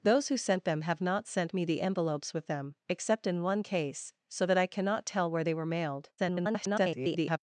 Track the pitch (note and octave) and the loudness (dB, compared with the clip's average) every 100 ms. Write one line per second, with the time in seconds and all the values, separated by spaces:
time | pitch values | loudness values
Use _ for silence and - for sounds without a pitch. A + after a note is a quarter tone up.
0 | G3+ C4 C#4+ C4 - F#3+ - D#3 D#3 E3 | 6 4 4 -2 2 0 2 0 0 0
1 | F3+ G3 - G3 E3+ F#3+ E3+ D#3 F#3+ F#3 | 0 0 -2 -2 -2 0 0 0 0 0
2 | E3 D3 - D#3+ - D3 C#3 D3 - F3+ | 0 -2 -4 -6 -4 -6 -6 -12 -6 -4
3 | - A3 G3+ F3 F3 G3+ G3+ F3+ D3 D#3 | 0 0 2 0 0 0 0 -2 -2 -6
4 | - _ _ - F3+ F#3 F#3 - G3 A3 | -14 _ _ -2 2 4 2 0 -2 -2
5 | - G3+ E3+ E3 E3 D#3+ D#3+ E3 D#3+ C#3 | -2 -2 0 0 0 0 -2 -2 -2 -4
6 | - _ F3+ F3+ F3+ A3 G3 G#3 F#3 B2 | -10 _ -2 0 0 -2 -2 2 0 2
7 | C3+ D3+ D#3+ E3 | -2 0 0 -2